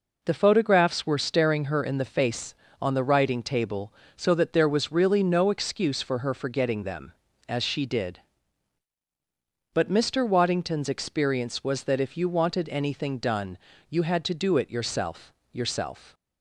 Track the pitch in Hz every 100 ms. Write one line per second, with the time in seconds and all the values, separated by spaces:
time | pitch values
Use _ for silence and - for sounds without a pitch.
0 | _ _ - 156 202 214 214 185 170 -
1 | - 147 - 170 156 151 139 151 127 139
2 | 127 - 127 - - - _ _ 139 135
3 | 127 143 135 123 - 131 110 101 101 _
4 | - - - 165 165 165 156 147 - 160
5 | 185 202 190 175 196 202 - - 165 131
6 | - 127 139 127 131 131 123 107 95 85
7 | 69 _ _ _ - 120 - - 131 120
8 | 92 87 _ _ _ _ _ _ _ _
9 | _ _ _ _ _ _ _ 165 160 196
10 | 233 262 240 185 175 180 170 156 143 131
11 | - - 143 131 120 - 135 135 - 135
12 | 135 165 175 170 170 185 160 143 143 135
13 | 143 131 123 107 98 92 - - _ 160
14 | 165 175 170 165 190 156 104 117 113 -
15 | 87 - - _ _ - 117 - 76 67
16 | - _ _ _